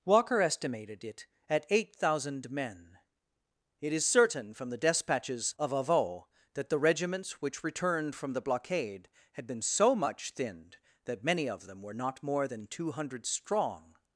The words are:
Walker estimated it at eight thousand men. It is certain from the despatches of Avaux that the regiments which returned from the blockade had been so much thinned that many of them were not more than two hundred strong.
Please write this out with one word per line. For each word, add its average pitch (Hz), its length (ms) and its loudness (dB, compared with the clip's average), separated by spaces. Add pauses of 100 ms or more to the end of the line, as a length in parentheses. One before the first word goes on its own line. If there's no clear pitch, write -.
Walker 226 380 6
estimated 113 640 -2
it - 240 -12 (200)
at 156 220 2
eight 214 260 2
thousand 143 540 0
men. 98 480 -6 (840)
It 147 120 -2
is 156 140 0
certain 151 460 4
from 127 160 -8
the 123 80 -6
despatches 135 840 0
of 147 120 0
Avaux 131 540 2 (280)
that 139 160 -6
the 151 100 2
regiments 175 640 0
which - 220 -4
returned 160 520 -2
from 139 180 -6
the 123 80 -2
blockade 123 680 -4 (240)
had 131 120 -10
been 117 160 -6
so 226 340 4
much 151 360 -2
thinned 90 460 -8 (280)
that 117 200 -6
many 160 240 2
of 95 180 -8
them 95 160 -14
were 104 100 -10
not 127 300 -4
more 143 240 0
than 110 220 -8
two 165 240 -6
hundred 131 340 -6
strong. 98 720 -4 (180)